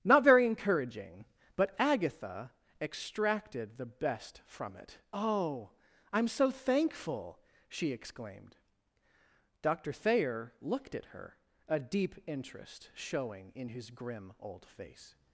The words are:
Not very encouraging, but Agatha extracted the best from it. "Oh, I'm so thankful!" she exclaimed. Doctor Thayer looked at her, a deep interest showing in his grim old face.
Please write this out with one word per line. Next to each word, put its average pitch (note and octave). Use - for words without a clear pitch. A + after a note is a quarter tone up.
Not B3+
very B3+
encouraging, A#2+
but -
Agatha C#3+
extracted D3+
the B2+
best A#2+
from G2+
it. -
"Oh, F#3+
I'm A3+
so C4+
thankful!" A#3+
she D#3
exclaimed. G2+
Doctor D#3
Thayer C3
looked B3
at -
her, -
a D#3
deep F3+
interest -
showing G#2
in B2+
his A#2
grim A#2
old F#2
face. -